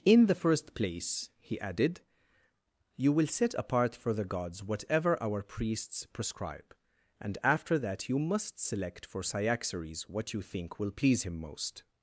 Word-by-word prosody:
In 230 Hz, +4 st, +11 dB
the 190 Hz, -4 st, +5 dB
first 165 Hz, -4 st, +2 dB
place," 90 Hz, -6 st, -2 dB
he -, -, -7 dB
added, -, -, 0 dB, 0.9 s
"you 140 Hz, +3 st, +4 dB
will 155 Hz, +1 st, +4 dB
set 235 Hz, +11 st, +2 dB
apart 120 Hz, -2 st, +1 dB
for 120 Hz, -2 st, -1 dB
the 105 Hz, -1 st, -2 dB
gods 90 Hz, +1 st, -5 dB
whatever 155 Hz, -, +2 dB
our 105 Hz, -3 st, -2 dB
priests 110 Hz, +1 st, -4 dB
prescribe, -, -, -6 dB, 0.4 s
and 100 Hz, -2 st, -6 dB
after 155 Hz, +5 st, +4 dB
that 100 Hz, -7 st, -4 dB
you 130 Hz, -, +2 dB
must 200 Hz, +9 st, -1 dB
select 95 Hz, -6 st, -4 dB
for 95 Hz, -, -7 dB
Cyaxares 95 Hz, -5 st, -1 dB
what 110 Hz, +3 st, -4 dB
you 110 Hz, -, -3 dB
think 90 Hz, -1 st, -8 dB
will 105 Hz, -1 st, -2 dB
please 130 Hz, +3 st, +4 dB
him 90 Hz, -4 st, -5 dB
most." 80 Hz, -2 st, -6 dB
110 Hz, 160 wpm, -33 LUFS, 95-150 Hz, 0.9 s, In